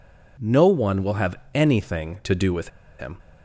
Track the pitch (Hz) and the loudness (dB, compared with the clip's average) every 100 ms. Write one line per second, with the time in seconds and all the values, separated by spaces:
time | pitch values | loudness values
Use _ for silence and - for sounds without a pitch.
0 | - - - - 110 131 185 175 104 98 | -20 -20 -20 -8 0 4 4 4 0 0
1 | 95 101 92 - - 143 151 113 - 85 | -2 -2 -4 -6 -8 0 2 2 0 -8
2 | 78 90 - 92 95 85 - - - - | -8 -12 -4 0 0 -2 -8 -16 -20 -16
3 | 65 87 - - | -16 -16 -20 -20